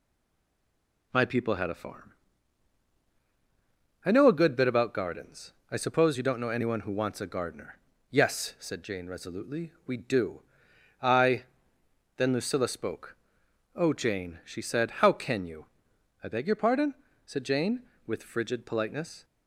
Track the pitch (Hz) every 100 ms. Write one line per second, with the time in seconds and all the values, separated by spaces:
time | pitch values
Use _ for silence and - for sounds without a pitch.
0 | _ _ _ _ _ _ _ _ _ _
1 | _ 127 123 123 117 92 87 85 - -
2 | - _ _ _ _ _ _ _ _ _
3 | _ _ _ _ _ _ _ _ _ _
4 | 170 240 285 151 165 123 127 120 117 -
5 | 92 80 65 - - _ _ 120 - -
6 | 160 123 127 117 120 117 117 113 101 101
7 | 104 - 95 98 85 78 - - _ _
8 | _ 131 127 - - - - 92 95 95
9 | 87 90 95 90 107 151 165 _ - 123
10 | 120 131 95 76 _ _ _ _ _ _
11 | 127 127 127 123 - _ _ _ _ _
12 | _ - 131 127 - 143 120 - 107 82
13 | - - _ _ _ _ _ - 170 135
14 | 123 98 87 85 - - - 120 113 -
15 | 208 - - 110 87 80 - _ _ _
16 | _ _ 98 110 151 214 220 254 294 -
17 | _ _ - 143 127 139 180 247 - _
18 | - 110 - 117 110 123 - 113 110 135
19 | 165 - _ _